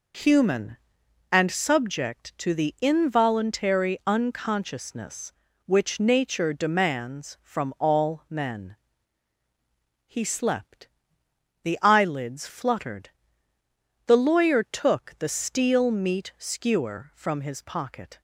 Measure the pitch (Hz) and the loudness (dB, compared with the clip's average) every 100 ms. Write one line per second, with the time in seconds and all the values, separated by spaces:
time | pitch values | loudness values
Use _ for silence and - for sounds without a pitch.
0 | _ - 294 294 226 123 104 120 _ _ | _ -2 4 6 4 0 -6 -14 _ _
1 | _ _ _ 185 185 - - 302 226 - | _ _ _ 4 4 0 2 2 2 -4
2 | 120 117 - - 185 165 151 - 262 320 | -6 -8 -18 -6 -4 0 -2 0 0 2
3 | 320 233 226 220 220 - 196 190 185 185 | 2 4 4 2 -2 -2 0 0 0 -2
4 | - 214 240 - - 208 196 131 - 120 | 0 0 -2 -4 -4 -4 -4 -12 -12 -12
5 | 95 - - _ _ _ - 196 - - | -12 -14 -18 _ _ _ 0 0 0 -2
6 | 214 254 262 - 160 147 156 170 185 127 | 2 2 0 -2 -4 -2 -2 0 0 0
7 | 120 139 - - _ - 139 - 156 151 | -6 -12 -14 -20 _ -6 -6 -2 0 2
8 | 156 160 _ 156 139 110 95 101 _ _ | 0 -4 _ -6 -6 -6 -12 -18 _ _
9 | _ _ _ _ _ _ _ _ _ _ | _ _ _ _ _ _ _ _ _ _
10 | _ 240 220 - 240 117 - _ - _ | _ -6 -6 -2 -2 -4 -8 _ -20 _
11 | _ _ _ _ _ _ 165 165 202 214 | _ _ _ _ _ _ -6 2 6 6
12 | 190 143 120 135 - - 247 226 127 101 | 4 -2 -6 -8 -14 -4 -2 -2 -4 -12
13 | - _ _ _ _ _ _ _ _ _ | -14 _ _ _ _ _ _ _ _ _
14 | - 240 262 339 339 269 202 - 277 170 | 4 4 6 4 4 2 0 -2 0 0
15 | - - 156 - - - 254 254 247 214 | -4 -10 -8 -6 -4 -2 2 2 2 0
16 | 190 185 - _ - - 240 208 113 104 | -2 -2 -6 _ -12 -6 -2 0 -2 -10
17 | 143 _ 175 147 139 139 - 175 139 - | -16 _ -6 -4 -6 -12 -10 -8 -8 -12
18 | 92 - | -20 -20